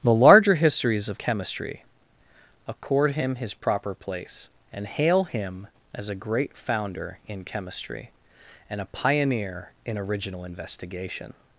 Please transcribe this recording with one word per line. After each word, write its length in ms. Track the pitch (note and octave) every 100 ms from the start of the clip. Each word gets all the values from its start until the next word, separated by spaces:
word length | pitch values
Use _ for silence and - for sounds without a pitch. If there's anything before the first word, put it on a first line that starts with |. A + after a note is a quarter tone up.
The 100 | B2
larger 420 | A2+ C3 G#3 G3+
histories 540 | E3 D#3 - B2 G#2+ G2+
of 100 | G2
chemistry 640 | - A2 F2+ - D#2+ - - _ _ _ _ - - _ -
accord 460 | - - C#3 D3 C#3
him 200 | C3 B2
his 180 | A2+
proper 400 | - - G2+ G2+
place, 540 | F#2+ - F2+ - - - _ _
and 160 | - G#2
hail 380 | - D#3 F#3 F#3
him 420 | A#2 F#2+ F#2 G#2 _ _
as 140 | - G#2
a 80 | G2
great 400 | G#2+ A2+ C#3+ -
founder 640 | - A2+ G2+ F#2 E2+ G2+ -
in 160 | G2
chemistry, 680 | F2+ G#2+ F#2 - - A2 - _ _ _ - - -
and 100 | G#2
a 60 | G2
pioneer 880 | - C3+ D3 C#3 A#2+ G2 F2+ - _
in 140 | - G#2+
original 480 | G2 G#2 G2+ F2+ F2+
investigation. 880 | F2+ E2+ - F2+ F2+ F#2 - - - _